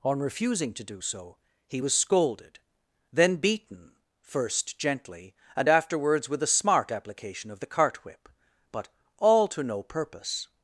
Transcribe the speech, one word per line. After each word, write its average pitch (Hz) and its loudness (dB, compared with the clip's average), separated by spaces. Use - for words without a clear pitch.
On 139 0
refusing 160 -2
to 117 -12
do 101 -12
so, 90 -10
he 127 -6
was 131 -2
scolded, 156 0
then 175 4
beaten, 151 -4
first - -4
gently, 98 -6
and 135 4
afterwards 151 2
with 143 -2
a 143 -2
smart 175 2
application 104 -10
of 101 -14
the - -8
cart - 0
whip, - -18
but 110 -8
all 220 6
to 156 -6
no 104 -4
purpose. - -8